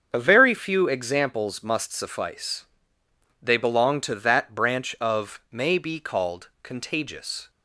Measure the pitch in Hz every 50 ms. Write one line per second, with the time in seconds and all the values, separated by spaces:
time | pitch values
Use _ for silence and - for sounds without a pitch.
0 | _ _ - 120 120 156 196 226 269 254 226 - - - 190 190 185 143 135 123
1 | 120 113 139 143 143 131 - 113 107 101 95 - - 110 113 110 - - - -
2 | 101 - - - 95 87 - - - - - - - _ _ _ _ _ _ _
3 | _ _ _ _ _ _ _ _ - 117 120 117 117 120 117 117 120 135 143 143
4 | - - 120 101 107 117 120 135 - - 110 110 113 120 127 131 127 - - _
5 | 117 113 110 107 104 101 - - _ _ - 113 131 160 185 180 - 160 160 156
6 | _ - - 98 90 87 87 90 - - _ _ - - 127 123 - - - 156
7 | 151 - - 73 - - - - - _ _ _